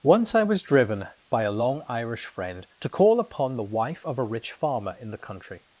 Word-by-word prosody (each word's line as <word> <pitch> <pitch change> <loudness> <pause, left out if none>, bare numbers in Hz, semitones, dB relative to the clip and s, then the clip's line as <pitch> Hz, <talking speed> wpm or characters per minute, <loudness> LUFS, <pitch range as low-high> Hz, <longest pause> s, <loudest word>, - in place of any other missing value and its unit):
Once 230 +4 +6
I 225 - +7
was 210 -3 +1
driven 110 -9 +3 0.2
by 110 - +1
a 105 - 0
long 125 +8 -1
Irish 115 -1 -4
friend 90 0 -9
to - - -4
call 215 +6 +6
upon 135 - -2
the 110 -4 -6
wife 110 - -3
of 155 -5 -6
a 130 - 0
rich 115 -1 -5
farmer 115 -11 -3
in 115 -4 -12
the 110 - -10
country. - - -14
120 Hz, 215 wpm, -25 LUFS, 110-160 Hz, 0.2 s, I